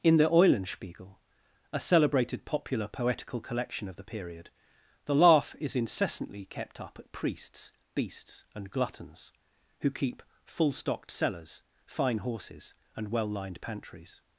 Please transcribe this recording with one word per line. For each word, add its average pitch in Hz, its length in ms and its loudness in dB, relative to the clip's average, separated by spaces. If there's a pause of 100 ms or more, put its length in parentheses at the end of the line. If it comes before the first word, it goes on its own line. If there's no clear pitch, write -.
In 165 140 8
the 151 100 6
"Eulenspiegel," 107 920 2 (520)
a 147 80 -4
celebrated 143 640 4
popular 117 440 -2
poetical 123 520 -2
collection 120 480 -4
of 95 100 -10
the 95 60 -14
period, 87 460 -8 (540)
the 143 120 0
laugh 160 440 6
is 135 160 -4
incessantly 117 680 -4
kept - 340 -10
up - 180 -12
at - 140 -18
priests, - 640 -8 (220)
beasts, - 500 -6 (100)
and 98 140 -8
gluttons, 87 640 -6 (480)
who 139 100 2
keep - 320 -4 (220)
full 151 260 0
stocked - 400 -6
cellars, 92 520 -4 (220)
fine 123 340 0
horses, 104 540 -8 (220)
and 107 160 -6
well 110 160 0
lined 98 320 -6
pantries. 98 640 -12 (160)